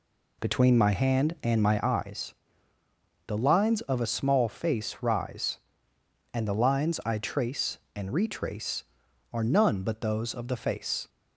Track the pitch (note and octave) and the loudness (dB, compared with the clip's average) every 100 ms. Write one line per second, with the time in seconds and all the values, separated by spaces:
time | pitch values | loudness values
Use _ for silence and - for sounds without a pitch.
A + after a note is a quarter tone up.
0 | _ _ _ _ G#2+ - B2+ A#2+ G#2 F#2 | _ _ _ _ -4 4 6 6 6 4
1 | C3 C3 D3+ E3+ A#2 A2+ G#2 G#2+ B2+ A2+ | 2 2 0 -2 0 2 4 2 0 -2
2 | - G2+ - _ _ _ _ _ _ _ | -4 -12 -12 _ _ _ _ _ _ _
3 | _ _ - G#2+ C3 F3+ A3 A3 - B2+ | _ _ -4 0 4 4 4 0 0 0
4 | A#2 - C#3 C#3 A#2 - E3+ A#2 - - | 0 -2 0 2 2 -2 -2 -2 -4 -4
5 | A#2+ G#2+ - - - - _ _ _ _ | 0 0 -2 -6 -6 -6 _ _ _ _
6 | _ _ _ A#2+ G#2+ G2+ B2+ C3+ D#3 E3 | _ _ _ -4 0 2 2 2 0 -2
7 | - G#2+ - - A#2+ - - - _ G#2 | -4 -4 -2 -2 -2 -4 -6 -8 _ -8
8 | F#2+ C3+ A3 - E2+ G#2 - - - _ | -4 -2 -2 -4 -6 -6 -8 -10 -12 _
9 | _ _ _ A#2 A2+ F3+ G#3+ G2+ F#2 A2 | _ _ _ -2 2 4 4 2 -2 -2
10 | A2 A2 A#2 - A#2+ B2 - G#2+ - - | -2 -2 -4 -6 -6 -4 -2 -4 -6 -8
11 | - _ _ | -10 _ _